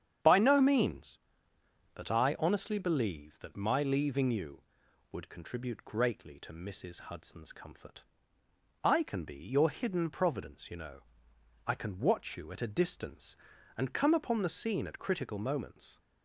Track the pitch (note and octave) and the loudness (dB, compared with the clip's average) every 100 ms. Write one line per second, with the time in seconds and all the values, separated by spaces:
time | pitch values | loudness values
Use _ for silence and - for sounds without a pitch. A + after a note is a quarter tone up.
0 | _ _ D#3 F#3 A#3+ C#4+ C4+ C4+ B2+ C#2+ | _ _ 8 8 8 6 6 6 2 -2
1 | - - _ _ _ _ _ _ _ - | -14 -18 _ _ _ _ _ _ _ -12
2 | - A2+ C3 - D#3+ G3+ - G#3 F#3 D3+ | 0 2 2 2 2 2 0 -2 0 0
3 | A2 D#2 D2+ - E2 G2 G#2 B2+ C#3+ C#3 | 0 -2 -12 -14 -12 -2 0 2 2 2
4 | D3 C3 C3 A2 D#2 C#2+ _ _ _ _ | 0 2 2 0 -2 -10 _ _ _ _
5 | _ F2 - - E2 - B2+ G#2+ - G#2+ | _ -10 -10 -12 -8 -6 -6 -6 -6 0
6 | B2 A2 D#2 D2 - E2 F#2 - F2+ F2 | 0 0 -14 -16 -12 -8 -8 -8 -10 -12
7 | - E2+ - E2 D#2 - D#2 - - - | -10 -10 -10 -12 -14 -14 -16 -16 -18 -20
8 | _ _ _ _ _ _ _ _ E3+ D#4+ | _ _ _ _ _ _ _ _ 2 2
9 | D#4 F#2+ D#2 C#2 F2+ C3+ D#3 - A#3 F3+ | 2 -4 -6 -8 0 2 2 2 -2 0
10 | E3 - F3+ A#2+ D2+ C#2 - F2 D#2 C#2 | -2 0 0 0 -8 -14 -12 -8 -10 -12
11 | - _ _ _ _ _ - A#2 A2 F2+ | -20 _ _ _ _ _ -4 -2 -4 0
12 | C#3+ A3+ - - D#2 F#2 A#2 G#2 F3 - | 2 2 -2 -10 -10 -6 -4 0 0 0
13 | D2+ - - - - - - - C3 - | -8 -8 -14 -14 -18 -20 -14 -4 -4 2
14 | D4 D#4+ - A3+ F3+ - A3 F#3+ F2 - | 2 2 2 0 0 -2 -2 -2 -4 -6
15 | - F3+ B2 G#2 A2+ C#3+ C#2+ - - - | -4 -2 -2 -4 -2 -2 -4 -12 -18 -18
16 | _ _ | _ _